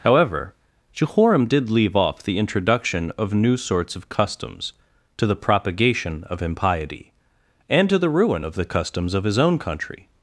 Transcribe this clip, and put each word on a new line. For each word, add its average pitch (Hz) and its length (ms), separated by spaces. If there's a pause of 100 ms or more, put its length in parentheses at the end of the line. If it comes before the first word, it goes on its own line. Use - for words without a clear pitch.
However, 120 500 (400)
Jehoram 170 540
did 131 220
leave 110 260
off 87 280
the 92 140
introduction 104 800
of 101 160
new 113 240
sorts 90 380
of 90 140
customs - 640 (440)
to - 80
the 104 100
propagation 98 920
of 85 160
impiety, 82 720 (560)
and 185 200
to 196 80
the 175 120
ruin 151 360
of 80 120
the 92 100
customs 87 480
of 98 100
his 104 140
own 160 220
country. - 500 (140)